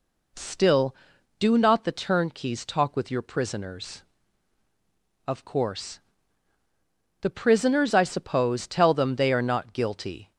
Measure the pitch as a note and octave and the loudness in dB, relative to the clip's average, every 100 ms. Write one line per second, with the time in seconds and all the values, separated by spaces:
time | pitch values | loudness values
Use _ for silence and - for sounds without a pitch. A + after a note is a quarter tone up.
0 | _ _ _ - - - F#3+ C#3 C3 - | _ _ _ -18 -16 0 4 4 2 -6
1 | _ _ _ _ G#3+ A#3 A3 A3+ - - | _ _ _ _ 2 4 4 4 0 -6
2 | - F#3 E3 - C3 A#2 - D#3 C#3+ - | 0 0 0 -4 -6 -6 -6 -2 0 -2
3 | A#2+ B2+ - - A#2+ A2 F#2+ F#2 - - | -4 -6 -4 -4 -4 -6 -10 -12 -16 -18
4 | _ _ _ _ _ _ _ _ _ _ | _ _ _ _ _ _ _ _ _ _
5 | _ _ - C3 - C#3+ A2+ F#2+ - - | _ _ -10 -10 -6 -4 -4 -6 -12 -16
6 | _ _ _ _ _ _ _ _ _ _ | _ _ _ _ _ _ _ _ _ _
7 | _ _ C#4+ - A#3+ A3+ B3+ C#4+ C#4 G3+ | _ _ -8 -2 2 4 4 2 2 2
8 | F3+ F#3+ - C3+ B2 A#2+ - - E3+ D3 | 2 -4 -2 0 0 -2 -6 2 4 4
9 | C3+ C3 C3+ B2 B2 B2 G#2+ A#2 A2 G#2 | 0 2 2 2 0 -4 -4 -4 -4 -4
10 | G2+ F2+ G#2 | -10 -12 -16